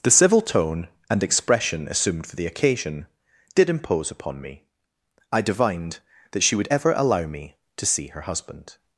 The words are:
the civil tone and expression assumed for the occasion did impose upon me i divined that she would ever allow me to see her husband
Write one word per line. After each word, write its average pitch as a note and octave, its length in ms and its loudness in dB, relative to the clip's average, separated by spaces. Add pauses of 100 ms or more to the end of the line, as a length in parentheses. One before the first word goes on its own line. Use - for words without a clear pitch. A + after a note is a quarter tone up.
the B2 80 2
civil G3 300 6
tone E2+ 460 -2 (220)
and G#2 120 2
expression - 680 0
assumed E2+ 380 -2
for - 100 -18
the F2 120 -4
occasion D#2+ 580 -2 (480)
did F#3 160 6
impose G2 400 -2
upon C#2 320 -10
me C2+ 220 -14 (680)
i A2 100 4
divined G2 580 -2 (320)
that G3 100 -2
she - 140 2
would G#2 140 0
ever C#3+ 240 2
allow A2 340 0
me D2 300 -12 (200)
to - 80 -8
see - 240 -2
her D2+ 140 -12
husband - 540 -10 (200)